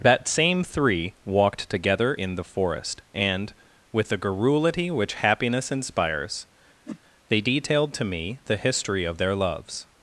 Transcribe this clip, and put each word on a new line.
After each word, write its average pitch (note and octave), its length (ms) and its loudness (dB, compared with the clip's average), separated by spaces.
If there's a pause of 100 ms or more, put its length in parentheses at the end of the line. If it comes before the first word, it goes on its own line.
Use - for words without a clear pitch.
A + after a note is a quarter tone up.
That B2 260 6
same F3+ 360 2
three G2 500 0 (120)
walked G2+ 440 2
together G2+ 460 0
in F#2 240 -4
the F2+ 80 -6
forest, - 560 -4 (120)
and, G2 400 -2 (380)
with G#2+ 180 0
the G#2+ 80 0
garrulity D3+ 760 0
which A2+ 240 -2
happiness A#2+ 580 0
inspires, D#2+ 720 -4 (840)
they A2 120 4
detailed C#3+ 540 0
to B2 100 -4
me F#2 400 -4
the G#2+ 120 0
history G2 480 -2
of E2+ 120 -2
their F#2+ 180 2
loves. - 520 -4 (160)